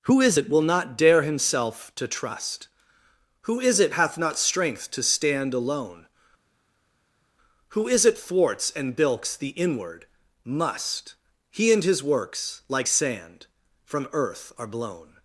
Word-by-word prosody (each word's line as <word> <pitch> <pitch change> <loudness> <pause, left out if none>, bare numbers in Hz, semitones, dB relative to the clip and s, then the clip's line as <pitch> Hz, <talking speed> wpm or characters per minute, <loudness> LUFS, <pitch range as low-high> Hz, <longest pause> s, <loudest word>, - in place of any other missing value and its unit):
Who 255 +2 +5
is 250 - +5
it 145 - +1
will 155 +1 +4
not 165 -6 0
dare 160 0 +7
himself 125 -6 -1
to - - -5
trust? - - -6 0.7
Who 230 +2 -3
is 250 -5 +4
it - - +3
hath 165 -1 +1
not 160 -2 -2
strength 180 -5 0
to 130 - -6
stand 135 -1 +2
alone? 120 - -5 1.6
Who 215 0 -2
is 245 -2 +5
it 225 -1 +5
thwarts 180 -1 0
and 130 -4 -6
bilks 155 -2 0
the 140 - -7
inward, 155 - -5 0.4
MUST,? - - -4 0.4
He 225 +2 +3
and 205 -4 +3
his 185 -7 +2
works, 145 +1 -3
like - - -1
sand, - - 0 0.4
from - - -6
earth - - -5
are 120 -1 -9
blown. 105 -7 -10
155 Hz, 145 wpm, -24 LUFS, 130-185 Hz, 1.6 s, dare